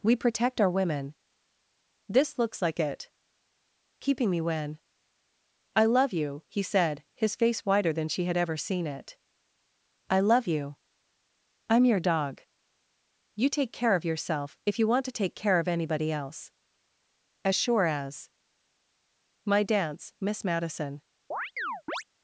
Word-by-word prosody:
We 230 +4 +6
protect 240 +1 0
our 200 -3 +6
women" 155 -7 -1 1.0
"This 275 +1 +3
looks 230 -2 -1
like 170 -2 -1
it! 150 -4 -3 0.9
Keeping 255 -7 +1
me 170 -2 0
when" 155 -2 -3 1.0
"I 220 - +7
love 255 +4 +4
you," 150 -3 -3
he 200 - -3
said, 170 -7 +1
his 215 -2 0
face 230 -2 +1
whiter 195 -4 +3
than 155 0 -2
she 175 +3 -1
had 175 0 -1
ever 175 -2 0
seen 180 +1 -2
it. 140 -2 -10 0.9
"I 190 - +4
love 230 +5 +4
you! 145 -3 -2 0.9
I'm 235 +3 +7
your 230 -6 +5
dog! 160 -6 0 0.9
You 230 +6 +3
take 280 -4 -1
care 230 -3 +2
of 180 - +1
yourself 155 -3 -3
if 205 +3 0
you 220 - +4
want 250 +3 +2
to 255 - -4
take 200 -7 -2
care 195 -4 +3
of 170 - -2
anybody 160 -2 -1
else! 145 0 -6 1.0
As 195 0 +4
sure 225 -1 +3
as" 145 -3 -3 1.1
"My 205 0 +3
dance, 190 -8 -1
Miss 210 +1 -3
Madison." 160 -4 -3
180 Hz, 140 wpm, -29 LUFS, 155-220 Hz, 1.1 s, I